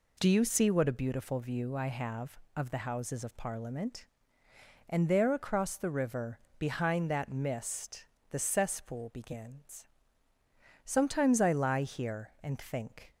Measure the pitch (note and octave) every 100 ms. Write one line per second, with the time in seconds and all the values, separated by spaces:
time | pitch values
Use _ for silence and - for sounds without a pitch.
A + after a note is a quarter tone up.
0 | _ _ F#3 G3 A#3+ - G#3+ F3 C#3+ A#2+
1 | C3 C3 - C3 A#2+ B2 B2 C3+ C3 B2
2 | A#2+ A2+ B2 - - - C3 B2+ B2 A#2+
3 | A#2+ B2 A#2 - B2 A2+ A#2 C3+ A3+ -
4 | - _ _ _ _ - - - - E3+
5 | E3 F#3 A#3 C#4 - G3+ F#3+ - F#3 C#3
6 | B2+ B2+ A#2 A#2 _ - D3+ - E3 E3+
7 | E3 D3 - C3+ C#3 A#2+ - - - -
8 | - _ _ - - - G3 - - A#2+
9 | A#2 B2 A2+ A#2 A#2 C#3 - - - _
10 | _ _ _ _ _ _ - - - C4
11 | C#4 D4+ C#4 A#3 F#3 D3 C3 C3+ C#3 -
12 | A#2+ G#2+ G#2+ _ D3+ C#3 - B2+ A#2 -
13 | - _